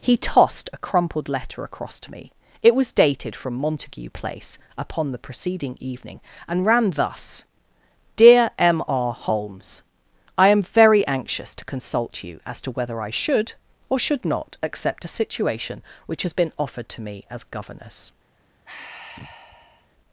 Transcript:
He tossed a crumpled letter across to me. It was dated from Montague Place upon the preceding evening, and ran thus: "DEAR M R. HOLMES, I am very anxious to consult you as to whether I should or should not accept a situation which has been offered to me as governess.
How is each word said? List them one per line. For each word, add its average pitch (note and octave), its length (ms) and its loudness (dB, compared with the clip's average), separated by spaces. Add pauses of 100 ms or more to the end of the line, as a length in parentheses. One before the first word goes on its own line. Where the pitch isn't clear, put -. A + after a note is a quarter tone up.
He B3 140 4
tossed - 560 4
a - 60 -16
crumpled D#3+ 500 -2
letter B2+ 340 -6
across - 360 -10
to - 120 -14
me. - 220 -16 (300)
It A3+ 100 10
was B3+ 180 2
dated C#3+ 440 2
from B2+ 180 -6
Montague C3+ 560 -4
Place - 480 -2 (200)
upon C#3 340 -4
the B2 60 -6
preceding D3+ 600 -4
evening, A#2+ 440 -10 (260)
and F3+ 160 0
ran A3 280 4
thus: - 520 -2 (720)
"DEAR A#3 420 8
M E3+ 300 4
R. B2 240 0
HOLMES, G#2 720 -4 (560)
I F#3 100 8
am G#3 140 6
very A3 440 6
anxious - 480 -4
to - 120 -10
consult - 580 -4
you F2 220 -12
as - 160 -6
to C3 100 -6
whether A#2+ 300 -4
I G#2+ 80 -6
should A3+ 420 0 (380)
or C4 80 2
should C#4 260 0
not C3+ 380 -4
accept - 420 -2
a - 140 0
situation A#2+ 640 -2 (240)
which - 160 -6
has E3+ 100 -2
been E3+ 260 0
offered B2+ 300 -6
to - 140 -10
me G#2 280 -10
as B2 140 -8
governess. - 680 -10 (2000)